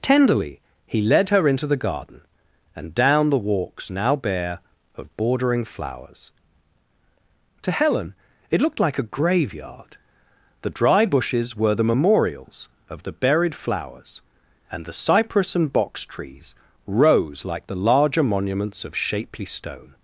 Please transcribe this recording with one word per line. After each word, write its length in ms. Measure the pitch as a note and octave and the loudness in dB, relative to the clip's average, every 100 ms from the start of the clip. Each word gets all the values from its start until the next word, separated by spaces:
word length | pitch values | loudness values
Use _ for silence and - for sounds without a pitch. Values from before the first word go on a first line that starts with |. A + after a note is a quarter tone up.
Tenderly 600 | - C#4+ C4+ B2 D2+ C#2+ _ _ | 4 4 6 4 -2 -10 _ _
he 160 | _ A2 | _ -2
led 280 | G#2+ D3+ G3 | 4 4 4
her 180 | G3+ D3+ | 4 4
into 200 | C3+ D3 | 2 0
the 100 | C#3 | -2
garden, 440 | G#2+ D2 - - _ _ _ _ _ | -2 -6 -10 -20 _ _ _ _ _
and 200 | - E2 | -12 -6
down 340 | E2 C3 D3+ D3+ | 0 2 4 2
the 80 | C#3 | 2
walks 520 | G#2 G2+ F2 - - | 0 -2 -2 -10 -10
now 260 | F#2+ A2 | -2 -2
bare 440 | C#3+ A2 F#2 F2 F2 _ _ _ - | 0 -2 -2 -4 -6 _ _ _ -16
of 180 | - | -14
bordering 480 | - A2+ B2+ B2 A#2+ | -4 -2 0 0 0
flowers. 680 | A2+ - C#2+ B1+ B1+ - - _ _ _ _ _ _ _ _ _ _ _ _ _ | -4 -8 -10 -10 -14 -16 -18 _ _ _ _ _ _ _ _ _ _ _ _ _
To 100 | - | -4
Helen 440 | E3+ D#4 C#3 F2+ - _ _ _ | 0 2 0 -2 -10 _ _ _
it 120 | F3 | 0
looked 180 | D4+ - | 0 0
like 180 | E3 C#3 | 0 0
a 140 | A#2+ | -6
graveyard; 880 | - E3 F#3 B2 D#2 C2+ C2 - - _ _ _ _ _ _ | -2 0 2 0 -4 -12 -16 -20 -20 _ _ _ _ _ _
the 80 | - | -8
dry 340 | - A#2+ F#3 | 2 4 4
bushes 500 | A3 C#3+ - A#2+ A#2+ | 4 2 2 -2 -2
were 200 | G2+ G#2+ | 0 0
the 160 | G#2 A2+ | 2 2
memorials 800 | A#2+ F3 G#3+ G2+ C#2+ C2 - - _ _ | 4 4 4 2 -4 -16 -18 -20 _ _
of 160 | D#2+ | -10
the 80 | - | -10
buried 420 | D#2+ B2+ D#3 F3 | -2 2 2 0
flowers, 680 | - - F#2+ C#2 B1+ - - _ _ _ _ _ | -4 -4 -4 -6 -14 -16 -16 _ _ _ _ _
and 140 | E2+ D#2+ | -10 -6
the 100 | - | -4
cypress 580 | - F#3+ A3 G#3 F#3+ | 2 2 2 0 0
and 160 | F3 D3+ | 0 2
box 360 | B2 G#2 - - | 2 0 -6 -10
trees 480 | - C#2+ C2+ - - _ _ - | -10 -12 -14 -16 -18 _ _ -4
rose 560 | G#2 D#3 B2 D#2+ C#2+ | 4 6 4 2 -6
like 240 | F#2 E2+ - | -6 -8 -6
the 80 | F#2+ | -2
larger 480 | G2+ C3 D3 D3+ | 2 4 2 2
monuments 600 | C3+ G2 G2 G2 G#2 - - | 0 0 -2 -2 -4 -6 -8
of 100 | - | -6
shapely 500 | - G#2 - - G2+ | -4 -6 -6 -10 -8
stone. 500 | - - C2+ B1+ _ | -6 -8 -12 -18 _